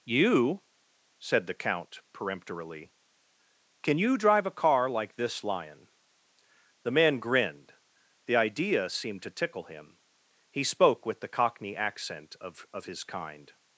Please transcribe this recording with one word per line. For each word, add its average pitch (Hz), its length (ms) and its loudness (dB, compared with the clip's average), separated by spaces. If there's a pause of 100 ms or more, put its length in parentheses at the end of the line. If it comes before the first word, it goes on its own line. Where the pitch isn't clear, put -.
"You," 147 580 2 (560)
said 110 260 0
the 92 80 -6
count 90 480 -6 (100)
peremptorily, 85 800 -10 (920)
"can 151 160 2
you 247 180 2
drive 208 300 4
a - 100 -8
car 131 320 4
like 110 280 -4
this 120 260 -4
Lion?" 87 460 -6 (960)
The 120 80 -2
man 151 260 4
grinned. 107 560 0 (520)
The 120 100 2
idea 113 540 0
seemed 104 320 -8
to - 80 -10
tickle 95 340 -6
him. 76 340 -18 (540)
He 139 100 -4
spoke 143 420 4
with - 160 -4
the - 80 -10
cockney 110 460 -2
accent 92 640 -6
of 90 320 -12
of 98 120 -10
his 90 180 -12
kind. 76 500 -10 (240)